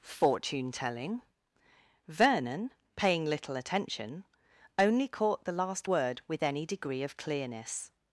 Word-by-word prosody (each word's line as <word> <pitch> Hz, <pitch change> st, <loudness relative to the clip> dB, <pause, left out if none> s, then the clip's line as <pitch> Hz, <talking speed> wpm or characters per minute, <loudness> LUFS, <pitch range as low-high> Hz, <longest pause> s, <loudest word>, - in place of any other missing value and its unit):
"Fortune 130 Hz, -3 st, +1 dB
telling?" 130 Hz, -, -4 dB, 0.9 s
Vernon, 215 Hz, -, +4 dB, 0.2 s
paying 180 Hz, -5 st, +4 dB
little 150 Hz, -2 st, -2 dB
attention, 145 Hz, -, -3 dB, 0.5 s
only 230 Hz, +8 st, +6 dB
caught 215 Hz, -4 st, 0 dB
the 180 Hz, 0 st, -3 dB
last 190 Hz, +1 st, -2 dB
word 125 Hz, -9 st, +1 dB
with 160 Hz, 0 st, -3 dB
any 150 Hz, 0 st, 0 dB
degree 145 Hz, -8 st, -4 dB
of 140 Hz, -, -5 dB
clearness. 130 Hz, -7 st, -5 dB
155 Hz, 120 wpm, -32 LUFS, 130-195 Hz, 0.9 s, only